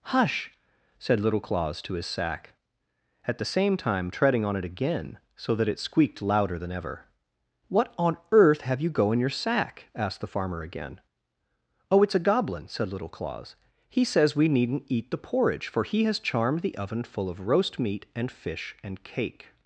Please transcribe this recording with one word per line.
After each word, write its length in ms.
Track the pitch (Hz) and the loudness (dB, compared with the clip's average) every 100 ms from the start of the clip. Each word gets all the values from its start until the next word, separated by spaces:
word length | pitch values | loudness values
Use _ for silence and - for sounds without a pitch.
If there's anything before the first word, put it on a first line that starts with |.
"Hush!" 460 | - 262 185 - - _ _ _ _ _ | 0 2 2 0 -8 _ _ _ _ _
said 200 | - 113 | 0 2
Little 200 | 107 104 | 2 0
Claus 420 | - 95 80 - | -2 -2 -2 -4
to 100 | - | -6
his 120 | 90 | -6
sack, 480 | 85 - 85 78 - _ _ _ _ _ _ _ | -6 -4 -4 -4 -12 _ _ _ _ _ _ _
at 120 | - 120 | -6 -4
the 80 | |
same 320 | - 185 202 190 | -2 0 2 0
time 340 | - 95 90 | 0 -2 -2
treading 340 | - 139 123 | 2 2 4
on 120 | 104 101 | 0 -2
it 80 | |
again, 540 | 87 90 135 147 71 - _ _ | -4 -4 -4 -4 -8 -14 _ _
so 180 | - | -4
that 140 | 110 107 | 0 0
it 100 | - | -2
squeaked 440 | - - 147 - | -2 2 2 0
louder 360 | 101 104 101 87 | 0 0 0 -4
than 140 | 87 | -6
ever. 340 | 90 71 73 - _ _ _ _ _ _ | -6 -8 -10 -16 _ _ _ _ _ _
"What 260 | 185 - - | 0 0 0
on 180 | 170 160 _ | 0 -2 _
earth 300 | 220 170 151 | 8 8 6
have 200 | 135 131 | -2 -2
you 100 | 165 | -2
go 200 | 143 104 | 2 2
in 80 | 117 | 2
your 100 | 127 | 0
sack?" 600 | - 226 233 - - - - | -2 -2 -2 -4 -10 -16 -4
asked 240 | 104 - | -4 -4
the 100 | - | -6
farmer 320 | 101 92 85 | -4 -4 -4
again." 380 | 80 78 73 71 _ _ _ _ _ _ _ _ _ | -8 -10 -10 -12 _ _ _ _ _ _ _ _ _
Oh, 140 | 196 | 4
it's 100 | 202 | 6
a 80 | 185 | 4
Goblin," 460 | 180 226 160 85 - | 2 2 0 -6 -8
said 220 | - 104 | -6 -4
Little 180 | 95 80 | -4 -8
Claus;" 480 | - 73 60 - - _ _ _ | -8 -8 -8 -14 -20 _ _ _
he 140 | - | -2
says 320 | 247 175 151 143 | 2 4 4 6
we 120 | 156 | 4
needn't 360 | 135 120 139 - | 4 2 0 0
eat 240 | 120 - | -2 -2
the 80 | - | -8
porridge, 480 | - 254 190 78 - | -2 2 2 0 -2
for 160 | - | -2
he 220 | 104 214 | 0 0
has 160 | 220 208 | 0 -2
charmed 420 | - 123 113 160 | -2 0 0 0
the 160 | 185 - | -4 -6
oven 260 | 98 113 | -6 -6
full 280 | 117 - 95 | -6 -6 -6
of 160 | 90 95 | -6 0
roast 320 | 151 196 - | 0 0 -4
meat 260 | 117 101 - | -4 -4 -8
and 160 | - 123 | -6 -6
fish 460 | - - 80 - - | -6 -8 -8 -12 -14
and 200 | 104 95 | -12 -12
cake." 460 | - - 107 _ - _ | -8 -6 -6 _ -20 _